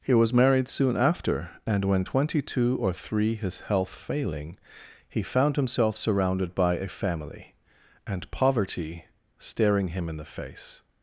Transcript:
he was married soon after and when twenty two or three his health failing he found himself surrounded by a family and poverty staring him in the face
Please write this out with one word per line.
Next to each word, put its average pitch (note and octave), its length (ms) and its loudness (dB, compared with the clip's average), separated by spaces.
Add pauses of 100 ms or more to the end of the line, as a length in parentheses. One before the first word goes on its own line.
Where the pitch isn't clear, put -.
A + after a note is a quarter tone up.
he C3+ 120 2
was A2+ 180 6
married C3 340 4
soon B2+ 300 2
after F#2 540 0 (140)
and G2+ 200 2
when F#2+ 200 2
twenty D3 380 0
two B2 400 0
or G2 120 2
three G#2+ 420 0
his G2+ 280 -4
health F#2+ 260 0
failing E2 680 -6 (520)
he G#2+ 140 -2
found C3+ 340 0
himself B2 400 0
surrounded F#2+ 580 0
by F2+ 200 2
a F#2+ 120 -4
family E2 680 -6 (520)
and F#2 240 -6
poverty F#2 760 -2 (320)
staring G2+ 500 2
him E2+ 200 -4
in D#2 80 -4
the D#2 80 -8
face - 580 -10 (200)